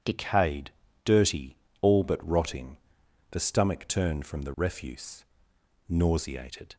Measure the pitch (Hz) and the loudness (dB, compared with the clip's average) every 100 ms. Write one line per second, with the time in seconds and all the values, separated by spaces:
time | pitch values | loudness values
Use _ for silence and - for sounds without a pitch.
0 | - - - 104 85 71 69 _ _ _ | -4 -4 0 2 2 -2 -12 _ _ _
1 | - 107 98 76 65 - _ _ 101 101 | 4 4 4 0 -10 -18 _ _ 4 6
2 | 90 87 80 85 80 71 64 67 _ _ | 4 -2 2 0 0 -8 -12 -18 _ _
3 | _ _ _ 90 - - 98 87 - - | _ _ _ -6 0 2 2 -2 -4 -2
4 | 90 76 - 76 69 69 87 - 65 62 | 0 -2 -6 -8 -8 -2 -4 -4 -12 -12
5 | - - _ _ _ _ _ _ - 85 | -16 -18 _ _ _ _ _ _ -2 2
6 | 85 80 - 65 64 - - | 2 2 -2 -10 -12 -16 -16